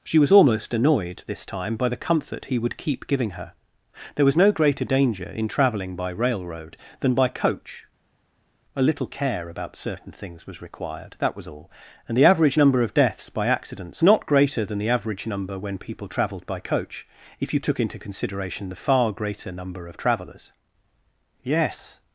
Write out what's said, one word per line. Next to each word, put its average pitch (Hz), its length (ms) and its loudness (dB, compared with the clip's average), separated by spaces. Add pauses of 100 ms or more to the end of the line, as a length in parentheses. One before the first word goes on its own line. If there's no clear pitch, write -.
She - 160 2
was 143 120 6
almost 143 420 6
annoyed 113 540 2
this - 180 -6
time 98 300 -4
by 123 120 0
the 120 100 -2
comfort - 480 -2
he 123 140 -2
would 113 180 -2
keep - 280 -4
giving 123 260 -2
her; 85 220 -12 (640)
there 147 100 4
was 139 100 4
no 196 160 6
greater 147 320 2
danger 113 460 0
in 107 180 -2
travelling 107 480 0
by 90 140 -4
railroad 90 680 -4 (260)
than 127 120 2
by 127 140 4
coach, - 580 -4 (880)
a 139 60 0
little 135 240 2
care 101 440 -4
about 87 260 -8
certain - 360 -8
things 85 360 -12
was 92 160 -12
required, 82 560 -10
that 135 160 -2
was 90 120 -10
all, 78 220 -14 (400)
and 117 80 0
the 135 80 8
average 160 320 6
number 139 260 6
of 113 120 -2
deaths - 360 2
by 110 180 -2
accidents 98 560 -4
not 185 240 6
greater 139 380 4
than 101 120 -4
the 104 120 0
average 113 360 -2
number 98 320 -4
when 98 220 -6
people - 280 -10
travelled 101 380 -4
by 92 140 -4
coach, - 480 -4 (320)
if - 120 -2
you 147 80 0
took - 200 -2
into 113 180 -2
consideration 98 720 -6
the 92 60 -8
far 127 360 2
greater 104 400 -6
number 90 360 -8
of 85 100 -14
travellers. - 560 -4 (880)
Yes! 139 560 -2 (180)